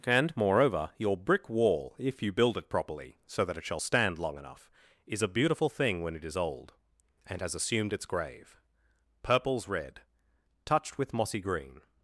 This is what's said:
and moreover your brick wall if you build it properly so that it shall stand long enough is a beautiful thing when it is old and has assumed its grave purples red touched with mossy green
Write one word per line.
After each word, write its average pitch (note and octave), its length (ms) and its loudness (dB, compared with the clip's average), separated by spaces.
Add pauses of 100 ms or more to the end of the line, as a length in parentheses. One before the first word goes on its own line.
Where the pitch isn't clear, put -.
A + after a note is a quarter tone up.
and B2+ 300 4
moreover G2+ 600 4
your G2+ 180 2
brick G#2+ 340 0
wall G2 480 2
if B2+ 240 -4
you G#2 100 -2
build A#2 260 4
it F2 120 -8
properly D2+ 480 -4 (100)
so - 180 -2
that F2 120 -6
it E2 60 -10
shall D#2 180 -4
stand G2+ 380 2
long D#2 200 -4
enough - 320 -18 (360)
is G#2 160 -4
a A2 60 2
beautiful D3 400 0
thing G#2 340 -2
when E2 140 -4
it D#2 80 -12
is D#2 120 -8
old C#2+ 360 -4 (540)
and F#2 160 -8
has F2+ 120 -6
assumed G#2+ 380 0
its G2 140 -6
grave D#2 500 -6 (680)
purples B2+ 460 0
red D#2+ 320 -6 (640)
touched - 340 0
with C3+ 140 -4
mossy A2 280 -2
green D2 420 -6 (220)